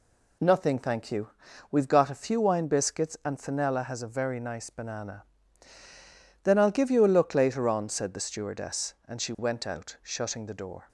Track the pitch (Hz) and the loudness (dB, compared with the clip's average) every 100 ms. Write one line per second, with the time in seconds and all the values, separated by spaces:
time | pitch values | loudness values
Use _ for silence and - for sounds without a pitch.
0 | _ _ _ _ 170 185 156 127 131 117 | _ _ _ _ 4 4 2 0 -2 -4
1 | - 110 110 _ - - - 147 135 147 | -2 -6 -6 _ -20 -20 -2 -2 4 4
2 | 139 139 - 226 208 175 156 143 - - | 4 -2 -4 0 2 2 2 0 0 -2
3 | 160 - 151 139 - 139 143 131 123 123 | -4 -4 -6 -6 -4 -2 0 -2 -4 -8
4 | 117 127 131 127 120 117 - - 113 107 | -6 -4 -4 -4 -6 -8 -12 -12 -10 -8
5 | 104 101 - _ _ _ - - - - | -10 -12 -20 _ _ _ -20 -20 -20 -20
6 | - - - _ - 202 208 208 262 247 | -20 -20 -20 _ 2 4 4 4 2 6
7 | 208 185 160 147 131 131 120 107 104 - | 6 6 4 4 2 2 0 0 -2 -6
8 | 104 101 - - 101 98 92 - - _ | -6 -6 -8 -6 -6 -6 -8 -6 -8 _
9 | - 120 - 110 117 117 104 80 - - | -14 -8 -8 -4 -4 -4 -6 -8 -10 -20
10 | - - 117 120 107 98 95 92 - | -12 -6 -6 -6 -10 -10 -12 -12 -16